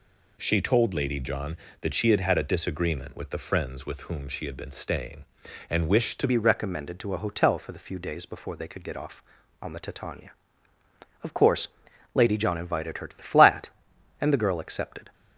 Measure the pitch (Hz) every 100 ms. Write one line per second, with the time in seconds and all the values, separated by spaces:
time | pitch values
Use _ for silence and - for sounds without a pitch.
0 | _ _ _ _ - 107 - 123 117 85
1 | 71 69 65 69 71 85 - - 82 -
2 | 113 101 92 85 76 87 - 76 85 73
3 | 69 - 71 76 - 90 65 65 71 73
4 | - 78 67 - 71 64 67 - - 76
5 | 60 - - _ - - - 85 82 107
6 | - - 123 120 107 95 101 85 73 90
7 | 101 87 104 - 143 85 - 87 - 92
8 | 85 78 - 90 - 80 82 - 87 76
9 | 78 - _ - _ _ 82 82 - -
10 | 87 71 - - _ _ _ _ _ _
11 | - _ 160 - 123 85 - _ - _
12 | - - 117 104 104 85 87 85 82 80
13 | 80 - - 147 131 73 - _ _ _
14 | _ _ 147 135 104 87 80 - - -
15 | - _ _